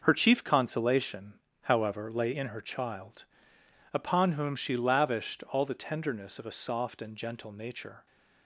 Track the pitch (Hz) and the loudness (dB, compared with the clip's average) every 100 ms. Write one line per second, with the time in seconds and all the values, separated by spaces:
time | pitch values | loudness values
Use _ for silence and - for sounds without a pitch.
0 | - 156 - 240 - 143 123 - 117 131 | 6 6 6 4 6 4 4 0 4 2
1 | - 98 101 - _ _ - 120 107 104 | 0 -8 -14 -20 _ _ 2 4 4 -2
2 | 110 113 117 143 135 107 - - 123 98 | -6 -2 0 -2 -4 -6 -8 -6 -6 -6
3 | 95 - - _ _ _ _ _ _ - | -12 -18 -20 _ _ _ _ _ _ -6
4 | - 175 185 147 147 139 - 123 123 131 | 0 2 4 2 -2 -2 -2 0 4 4
5 | 147 113 - - - 135 139 127 - 156 | 4 0 -4 -10 -4 -2 -2 -4 -4 -4
6 | 156 113 98 - 110 - - 120 123 - | -4 -4 -8 -10 -6 -6 -4 -2 -4 -6
7 | 110 110 117 117 110 101 117 117 107 104 | -12 -8 -8 -8 -12 -10 -10 -10 -12 -16
8 | _ _ _ _ | _ _ _ _